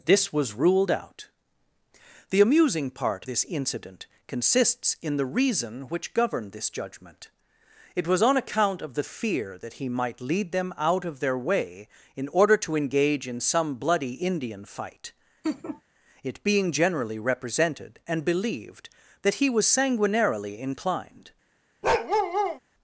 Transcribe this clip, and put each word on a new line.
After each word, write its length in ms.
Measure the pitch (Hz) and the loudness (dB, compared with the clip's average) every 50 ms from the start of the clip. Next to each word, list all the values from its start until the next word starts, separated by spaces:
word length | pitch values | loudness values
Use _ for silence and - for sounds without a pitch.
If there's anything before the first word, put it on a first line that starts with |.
| _ | _
This 280 | - 190 202 - - - | 4 4 4 4 0 0
was 200 | 151 139 113 104 | -2 -2 -2 -2
ruled 380 | 104 147 180 190 190 196 185 | 2 2 4 4 4 2 0
out. 380 | 151 92 - - _ - - _ _ _ _ _ _ _ _ _ _ _ _ _ _ - - - - - _ _ | -2 -4 -4 -14 _ -20 -20 _ _ _ _ _ _ _ _ _ _ _ _ _ _ -20 -20 -20 -20 -20 _ _
The 100 | 185 196 | 4 6
amusing 500 | 202 220 285 320 330 269 165 160 143 127 | 6 6 8 6 4 4 2 -2 -4 -4
part 360 | - - 135 113 101 95 - | -4 -2 -2 -2 -2 -2 -6
this 200 | - 123 - - | -4 -4 -4 -4
incident 600 | 277 196 147 135 - - 110 - 95 92 - - _ _ _ _ | -2 -4 -4 -2 -2 -4 -6 -8 -12 -16 -16 -20 _ _ _ _
consists 720 | - 139 123 110 - - 254 247 - - _ - - - _ | -8 -6 -2 0 2 4 4 4 2 0 _ -2 -2 -2 _
in 160 | - 156 147 | -4 -2 0
the 80 | 143 135 | 0 -2
reason 580 | 127 143 226 269 269 208 - 120 110 110 131 | 0 0 0 0 2 0 -2 -4 -4 -8 -12
which 300 | 139 123 165 170 - - | -8 -6 -6 -6 -6 -2
governed 400 | _ 233 233 226 156 123 107 98 | _ 0 0 0 0 -4 -6 -6
this 160 | 95 104 - - | -8 -6 -6 -6
judgment. 640 | - 135 104 98 - - 90 87 82 _ - - _ _ _ _ _ _ _ _ _ - - - _ | -4 -6 -8 -8 -10 -16 -20 -20 -20 _ -20 -20 _ _ _ _ _ _ _ _ _ -20 -20 -6 _
It 120 | 185 160 | -4 0
was 140 | 165 185 170 | 2 4 4
on 160 | 208 254 277 | 6 4 4
account 460 | 269 - - - 214 214 196 190 175 | 2 0 0 0 2 2 2 0 -4
of 120 | 160 147 120 | -8 -6 -4
the 80 | 147 | -4
fear 540 | 139 - - - - 226 180 135 104 98 92 92 | -4 -4 -6 -4 -2 0 0 0 -2 -4 -10 -12
that 160 | - 117 - | -12 -12 -8
he 140 | - 139 127 | -6 -4 -4
might 320 | 123 123 123 123 113 - | -2 0 -2 -2 -4 -6
lead 320 | 123 127 160 196 214 170 | -4 -2 -2 -2 -2 -2
them 220 | 165 185 185 185 180 | -2 -2 -2 -4 -6
out 280 | - 151 160 180 185 180 | -2 0 0 0 0 -2
of 160 | 175 147 127 | -6 -6 -2
their 180 | 143 135 131 127 | -2 -2 -2 -2
way 500 | 120 151 196 180 107 87 87 95 107 _ _ - _ _ _ | 0 0 0 0 0 -4 -8 -16 -18 _ _ -20 _ _ _
in 140 | 135 135 143 | -8 -8 0
order 280 | 143 180 202 202 214 208 | 4 4 6 6 6 4
to 180 | - - 156 | 4 -2 0
engage 500 | 151 147 131 127 139 143 147 147 135 127 | 0 0 2 2 4 4 4 2 0 -4
in 140 | 127 120 120 | -6 -6 -2
some 340 | - - - 170 160 151 139 | -2 0 2 2 0 0 -4
bloody 380 | 113 131 156 175 170 143 123 | -4 0 0 2 2 0 -6
Indian 520 | 123 - 180 185 185 160 127 113 104 98 101 | -6 -4 -2 -2 -2 -2 -4 -6 -8 -10 -14
fight, 480 | - - - 110 92 - _ - - _ _ _ _ _ _ _ 320 - - - - - - _ _ _ _ _ _ _ _ - | -12 -10 -10 -10 -10 -12 _ -18 -18 _ _ _ _ _ _ _ -6 -6 -4 -10 -12 -12 -12 _ _ _ _ _ _ _ _ -8
it 200 | 135 120 - _ | -8 -8 -2 _
being 280 | 208 208 202 190 180 | 2 2 2 2 0
generally 460 | 139 135 165 190 180 147 120 107 110 | 2 2 2 2 2 -2 -4 -4 -6
represented 840 | 110 107 127 127 - - 120 - - 160 170 143 - - 110 - - _ | -2 0 0 0 0 -2 -4 0 0 0 0 0 -6 -12 -18 -18 -18 _
and 200 | - 165 165 143 | -4 -4 -2 0
believed 640 | 170 170 180 202 240 175 113 101 101 95 - - - _ _ _ _ _ _ | 0 0 0 0 -2 -4 -4 -8 -14 -18 -20 -20 -20 _ _ _ _ _ _
that 140 | - 202 - | 0 0 2
he 140 | - 277 269 | 2 0 2
was 160 | 240 220 196 | 4 4 4
sanguinarily 920 | - - 262 269 269 254 214 208 202 208 233 226 165 113 104 104 104 101 107 | 4 4 4 2 2 2 2 2 2 2 2 2 2 0 -2 -4 -8 -8 -6
inclined. 720 | 131 135 135 - - 185 175 139 - - - 117 - - _ _ _ _ _ _ _ _ _ _ - - - 453 - 262 381 427 392 339 349 403 403 370 - 262 _ _ _ _ | -6 -6 -6 -4 -2 -2 -2 -2 -6 -10 -18 -20 -20 -20 _ _ _ _ _ _ _ _ _ _ 0 2 2 2 2 0 0 0 0 0 0 0 0 0 -2 -6 _ _ _ _